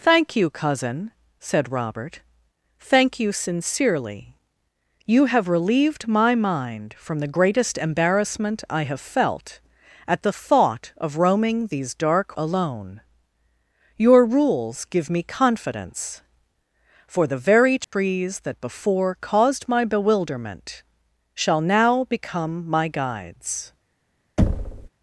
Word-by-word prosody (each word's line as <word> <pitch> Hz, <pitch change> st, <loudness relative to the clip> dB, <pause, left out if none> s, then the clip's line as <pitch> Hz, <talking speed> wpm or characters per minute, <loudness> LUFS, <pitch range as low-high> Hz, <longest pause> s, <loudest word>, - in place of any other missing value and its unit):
"Thank 330 Hz, -3 st, +5 dB
you, 185 Hz, -8 st, +2 dB
cousin," 145 Hz, -, -4 dB, 0.3 s
said 135 Hz, -4 st, -1 dB
Robert; 115 Hz, -3 st, -7 dB, 0.6 s
"thank 260 Hz, -1 st, +3 dB
you 215 Hz, -3 st, 0 dB
sincerely. 160 Hz, -, -2 dB, 0.7 s
You 250 Hz, +6 st, +5 dB
have 240 Hz, -6 st, +2 dB
relieved 235 Hz, -, +1 dB
my 225 Hz, +2 st, +4 dB
mind 130 Hz, -, -3 dB
from 160 Hz, -2 st, -7 dB
the 145 Hz, +1 st, -6 dB
greatest 200 Hz, +7 st, +2 dB
embarrassment 195 Hz, +7 st, -1 dB
I 155 Hz, 0 st, -2 dB
have 145 Hz, -2 st, -7 dB
felt -, -, -3 dB, 0.5 s
at -, -, 0 dB
the -, -, +1 dB
thought 110 Hz, -, +1 dB
of 160 Hz, -1 st, -6 dB
roaming 220 Hz, +6 st, +2 dB
these 135 Hz, -, -6 dB
dark 170 Hz, +4 st, 0 dB
alone. 150 Hz, -, -4 dB, 1.0 s
Your 245 Hz, +3 st, +8 dB
rules 235 Hz, -, 0 dB
give 175 Hz, -4 st, -3 dB
me 170 Hz, 0 st, -1 dB
confidence; 165 Hz, -, -2 dB, 0.8 s
for 175 Hz, -3 st, 0 dB
the 135 Hz, -1 st, -4 dB
very 235 Hz, -, +5 dB
trees 190 Hz, -4 st, -3 dB
that 135 Hz, -, -9 dB
before 185 Hz, -, -2 dB
caused 235 Hz, +8 st, +1 dB
my 240 Hz, 0 st, +2 dB
bewilderment 180 Hz, -, -2 dB, 0.5 s
shall 155 Hz, -, +1 dB
now 225 Hz, +9 st, +3 dB
become 175 Hz, -8 st, -5 dB
my 160 Hz, 0 st, 0 dB
guides." 125 Hz, -, -6 dB
180 Hz, 115 wpm, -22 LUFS, 145-225 Hz, 1.0 s, Your